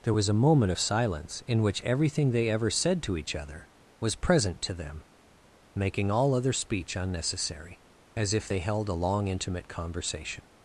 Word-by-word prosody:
There 115 -2 +2
was 105 -1 +3
a 105 +4 +4
moment 140 - +6
of 90 - -2
silence 90 -7 0
in 115 -2 +3
which 105 -3 +1
everything 145 +2 +2
they 115 -1 +2
ever 110 0 +1
said 175 - +2
to 95 -8 -2
each 75 - -4
other 75 +1 -11 0.3
was 110 -1 0
present 120 - +2
to 100 - -2
them, 80 -3 -11 0.7
making 100 0 -1
all 130 +6 +3
other 125 +1 +2
speech 95 -7 -2
unnecessary, 90 -3 -4 0.4
as 105 -2 +1
if 105 -1 -1
they 100 -2 -2
held 105 +2 -2
a 85 0 -3
long 100 +2 +1
intimate 95 -1 -4
conversation. 85 +1 -6
105 Hz, 180 wpm, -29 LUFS, 90-115 Hz, 0.7 s, moment